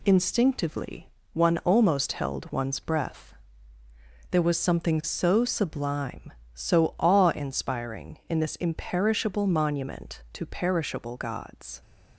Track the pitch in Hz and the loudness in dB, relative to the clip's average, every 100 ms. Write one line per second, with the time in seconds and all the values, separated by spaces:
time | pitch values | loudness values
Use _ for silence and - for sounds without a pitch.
0 | - 190 - - 262 - 160 - - - | 6 4 4 2 2 2 -4 -4 -8 -10
1 | - _ _ 160 165 170 - 220 208 139 | -16 _ _ 2 2 4 4 4 4 2
2 | - - - 139 - 139 135 135 - 160 | -4 -4 -4 -4 -4 -4 -4 -4 -2 -2
3 | 131 - - - - - - - - - | -2 -8 -20 -20 -20 -20 -20 -20 -20 -20
4 | - - - 180 170 170 - 170 170 156 | -20 -20 -2 2 2 0 0 0 2 0
5 | - - 175 208 240 - 170 147 143 143 | -2 -2 2 2 0 -2 -4 -2 -4 -4
6 | 139 - - - - - - 170 160 - | -6 -8 -16 -20 -20 -12 2 4 4 2
7 | 170 196 180 - 139 - - 127 120 104 | 4 6 4 2 -6 -6 -4 -4 -6 -8
8 | 71 160 _ 160 156 - 170 165 - 180 | -12 -16 _ -2 -2 -2 -4 -4 -4 0
9 | 208 214 214 202 202 160 151 147 135 67 | 0 0 -2 -2 0 2 2 -2 -4 -8
10 | - - - - 160 - 175 180 147 127 | -12 -16 -18 -10 -8 -4 -2 0 -2 -8
11 | 120 123 120 110 - - - - - - | -8 -8 -8 -8 -10 -16 -18 -18 -20 -20
12 | _ | _